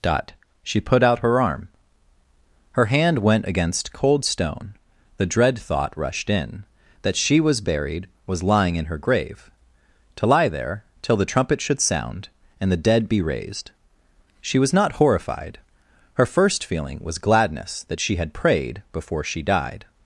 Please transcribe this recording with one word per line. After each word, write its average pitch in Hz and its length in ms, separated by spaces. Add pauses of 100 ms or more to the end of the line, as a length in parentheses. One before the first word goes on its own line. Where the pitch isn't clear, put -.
Dot 80 300 (320)
She - 180
put 127 220
out 120 160
her 120 200
arm: 90 300 (1000)
her 123 140
hand 147 340
went 104 260
against 85 480
cold 139 320
stone. - 480 (440)
The 95 100
dread 120 320
thought 71 360
rushed 71 320
in 98 380 (380)
that 98 120
she - 240
was 151 220
buried 78 460 (180)
was 90 160
lying 92 360
in 80 80
her 80 120
grave - 540 (640)
to - 100
lie 143 240
there 76 360 (180)
till 113 140
the 98 120
trumpet 135 320
should - 180
sound, 71 500 (300)
and 95 120
the 90 60
dead 110 300
be 107 140
raised. 65 480 (720)
She - 180
was 135 160
not 190 200
horrified; - 680 (540)
her 127 120
first - 400
feeling 71 380
was 80 160
gladness 104 640
that - 160
she - 160
had 82 180
prayed 73 480 (100)
before 80 320
she 78 200
died. 85 420 (200)